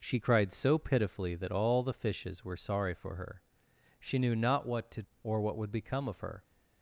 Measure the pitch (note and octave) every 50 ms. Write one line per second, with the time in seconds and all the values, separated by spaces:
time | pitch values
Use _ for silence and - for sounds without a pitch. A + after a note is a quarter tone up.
0 | - - - A#2 - - A#2+ A2 G#2 F#2 - - - C3+ D3+ D#3 - - C3+ A#2+
1 | G#2+ F#2+ - - F#2+ F2 F2 F#2 G2 F#2 F#2+ G2 G#2+ A#2 A#2+ B2+ B2 C3 - -
2 | - A2 G2 - - F#2 E2+ - - F#2 F2+ F2 - - G2+ G2+ G2+ F#2 F2 -
3 | - F#2 F2 F2+ F2+ - - - _ _ _ _ _ _ _ _ _ _ _ _
4 | - - - C3 B2+ B2 A#2 A2+ A2+ A#2+ C3+ C#3 - B2 A#2+ A#2 A2 _ - A#2
5 | G2+ _ _ _ - A2 A2 A2 G#2 G#2+ E2 - G#2+ G2+ G#2 A2 - - C3 C3+
6 | C#3+ A#2 F#2 - - F2+ E2 G2 _ _ _ _ _ _ _ _